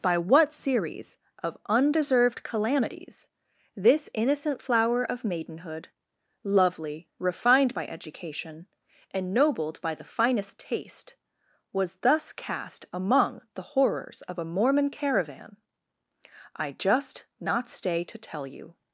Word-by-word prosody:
By 180 -2 +3
what 285 - +5
series 270 -4 -1 0.3
of - - -4
undeserved 255 0 +3
calamities 235 +5 -2 0.5
this 245 +9 +4
innocent 285 +5 0
flower 240 0 +2
of 245 0 -4
maidenhood, 165 -4 -6 0.5
lovely, 180 -5 +1
refined 245 +8 +4
by 160 -4 -4
education, 160 +1 -9 0.5
ennobled 190 - +1
by 165 -1 -2
the - - -15
finest 225 -4 0
taste, - - -5 0.6
was 190 -1 -2
thus 300 +11 +3
cast - - -7
among 190 +10 +2
the - - -8
horrors 275 -2 0
of 180 0 -10
a 170 - -3
Mormon 260 +12 +2
caravan, 205 - -2 1.0
I - - -4
just 260 +1 +1
not 240 +1 -1
stay 175 -6 0
to - - -11
tell 145 -3 -7
you. 150 +5 -14
210 Hz, 115 wpm, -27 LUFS, 170-260 Hz, 1.0 s, what